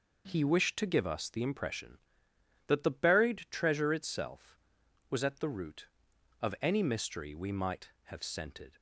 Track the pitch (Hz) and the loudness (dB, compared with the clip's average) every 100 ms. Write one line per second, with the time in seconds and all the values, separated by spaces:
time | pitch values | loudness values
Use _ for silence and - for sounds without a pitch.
0 | _ _ - 165 143 175 - - 202 160 | _ _ -6 -2 2 4 2 0 0 0
1 | 87 76 - 113 123 - 73 - 58 64 | 0 -4 -6 -4 -4 -4 -6 -6 -12 -20
2 | _ _ _ _ _ _ - 143 165 135 | _ _ _ _ _ _ -2 0 2 4
3 | 170 190 233 220 - - 165 151 147 156 | 6 6 6 0 -10 0 0 2 0 0
4 | - - 67 - - _ _ _ _ _ | -4 -6 -6 -8 -20 _ _ _ _ _
5 | _ 123 139 139 160 107 80 - - _ | _ 0 0 0 -4 -2 -6 -10 -20 _
6 | _ _ _ _ 110 90 151 208 170 110 | _ _ _ _ -4 0 0 2 2 0
7 | - - 73 76 98 98 92 90 - _ | -4 -8 -8 -6 -4 -2 -2 -4 -10 _
8 | - 80 - - 78 - 67 _ | -14 -12 -8 -8 -8 -12 -18 _